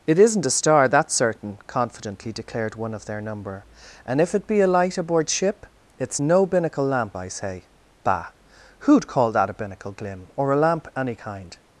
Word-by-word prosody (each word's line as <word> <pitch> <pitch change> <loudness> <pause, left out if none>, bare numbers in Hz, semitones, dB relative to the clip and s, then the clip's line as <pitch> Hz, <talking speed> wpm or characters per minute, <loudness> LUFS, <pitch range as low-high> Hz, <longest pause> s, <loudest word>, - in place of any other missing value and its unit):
"It 160 - +3
isn't 210 - +6
a - - +1
star, 145 +1 +5
that's 145 +3 +2
certain," 105 -2 -1
confidently 115 -3 -6
declared 110 0 -7
one 110 0 -7
of 105 -1 -12
their 105 -1 -8
number; 100 -2 -11 0.4
"and 125 +5 -2
if 170 +1 +2
it 200 -2 -2
be 215 -1 +1
a 195 - +5
light 180 0 +2
aboard 165 -3 0
ship, 200 +2 0 0.3
it's 130 +2 -4
no 175 +7 +4
binnacle 160 -6 -1
lamp, 120 -8 -2
I 90 0 -9
say. 95 -1 -9 0.4
Bah! - - -1 0.5
who'd 285 -4 +5
call 115 -2 +1
that 95 -3 +2
a - - -9
binnacle 100 -2 -11
glim, 95 -3 -13
or 140 0 0
a - - +3
lamp 160 +1 +1
any 130 -3 -4
kind? 100 -6 -14
130 Hz, 195 wpm, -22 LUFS, 105-165 Hz, 0.5 s, isn't